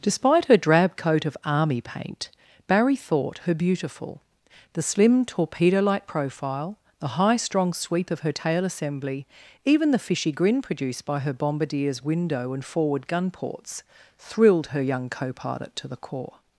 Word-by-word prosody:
Despite 270 - +3
her 240 -5 +9
drab 165 +2 +4
coat 155 -1 +1
of 150 - -6
Army 150 -3 +1
paint 120 - -10 0.3
Barry 230 +9 +4
thought 155 - -3
her 175 - +2
beautiful. 175 0 -4 0.5
The 165 - -3
slim, 235 - +5
torpedo 175 -1 +2
like 200 0 +1
profile, 140 +5 -5 0.2
the 145 +4 -6
high, 215 +5 +5
strong 190 -5 0
sweep 170 +1 -3
of 170 -3 -4
her 155 -1 -1
tail 165 +4 -1
assembly, 140 -6 -5 0.4
even 305 +1 +5
the 240 - +3
fishy 170 -4 -1
grin 200 - +2
produced 135 - -6
by 145 0 -3
her 145 0 -3
bombardier's 145 -1 -2
window 150 -5 -2
and 135 0 -7
forward 145 -4 -2
gun 175 +2 -1
ports, - - -10 0.3
thrilled 200 -10 +4
her 145 -2 -3
young 130 -2 -3
co 130 +2 -6
pilot 65 - -9
to - - -7
the - - -11
core. - - -11
160 Hz, 165 wpm, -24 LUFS, 140-190 Hz, 0.5 s, her